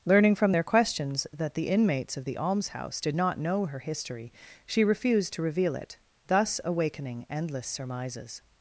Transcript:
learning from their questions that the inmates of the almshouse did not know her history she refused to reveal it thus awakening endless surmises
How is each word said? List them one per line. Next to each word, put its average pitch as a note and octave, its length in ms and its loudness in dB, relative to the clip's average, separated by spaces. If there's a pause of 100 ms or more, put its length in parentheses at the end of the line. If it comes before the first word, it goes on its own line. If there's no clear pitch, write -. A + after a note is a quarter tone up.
learning G#3 300 6
from G3 200 4
their E3 120 2
questions D3 720 0
that D3+ 200 -4
the E3 120 -2
inmates F#3 480 2
of C3+ 80 -6
the C3+ 140 -4
almshouse - 640 -4
did D3+ 160 -2
not F3+ 240 0
know F3+ 260 0
her C#3 140 -6
history A#2+ 520 -8 (360)
she A3 180 4
refused G#3+ 480 2
to - 80 -8
reveal E3 340 0
it - 220 -10 (300)
thus G#3 380 2
awakening D#3 680 -2
endless D3 360 -6
surmises B2 760 -8 (180)